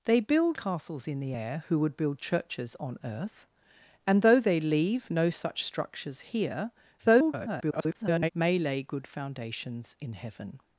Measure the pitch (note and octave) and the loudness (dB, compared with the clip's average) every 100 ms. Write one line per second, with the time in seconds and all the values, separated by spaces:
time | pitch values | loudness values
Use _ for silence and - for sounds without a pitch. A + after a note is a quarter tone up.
0 | - A#3+ A3 D4+ E4+ D4+ G3 E3+ - D3+ | 4 2 4 4 4 0 -4 -4 -6 -8
1 | D3+ C#3 C3+ B2 A2 D3+ - D#3 D3+ C#3 | -6 -4 -4 -6 -6 -8 0 2 2 0
2 | D3+ C#3+ - E3+ - - A#2+ - C3+ - | -2 -2 -2 -2 -2 -8 -8 -8 -10 -8
3 | B2 A2 G3 - _ _ _ _ - _ | -8 -6 -8 -10 _ _ _ _ -20 _
4 | - G3 A3+ B3+ A3 E3+ D#3 D3+ F3 B3 | 2 6 8 6 6 2 2 2 2 -2
5 | - E3 E3+ - D#3 - - - - - | -2 0 0 0 -6 -6 -6 -6 -6 -8
6 | D3 C3 - A#3 D#3+ A2+ A3 _ _ _ | -12 -12 -8 -4 -2 -4 -8 _ _ _
7 | - A#3 D#4+ C#4 A3 F3+ D#3 D3+ D#3+ - | 6 6 6 -2 -6 -4 -2 -2 -4 -2
8 | G#3 E3+ D#3+ E3+ E3+ F#3 D3+ C3+ C3+ C#3+ | 0 2 0 2 2 2 0 -2 -4 -8
9 | C3 C#3 C#3 C3 A2+ A2+ B2+ A#2+ A#2 - | -8 -10 -8 -8 -8 -8 -8 -10 -12 -12
10 | C3+ G2+ A#2 - G2+ - _ | -10 -8 -10 -10 -14 -14 _